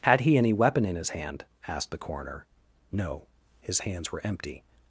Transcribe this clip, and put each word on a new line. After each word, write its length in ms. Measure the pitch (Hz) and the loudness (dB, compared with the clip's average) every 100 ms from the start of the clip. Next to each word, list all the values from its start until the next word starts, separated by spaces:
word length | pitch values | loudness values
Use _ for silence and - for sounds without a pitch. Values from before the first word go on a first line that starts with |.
Had 180 | - 135 | 6 4
he 140 | 131 | 6
any 160 | 139 117 | 6 6
weapon 320 | 104 120 123 | 4 4 4
in 120 | 104 | 0
his 160 | 85 82 | -2 -4
hand?" 340 | - 76 71 - _ - | -6 -8 -10 -16 _ -8
asked 240 | 76 - | -6 -6
the 60 | 80 | -10
Coroner." 500 | - 71 67 69 - _ _ _ _ | -8 -8 -8 -12 -16 _ _ _ _
No. 360 | 98 87 71 - _ _ _ | -4 -4 -8 -14 _ _ _
His 220 | - 92 | -6 -4
hands 300 | 107 90 80 | -4 -6 -8
were 140 | 82 | -6
empty." 380 | 107 92 73 - _ _ _ | -6 -6 -8 -14 _ _ _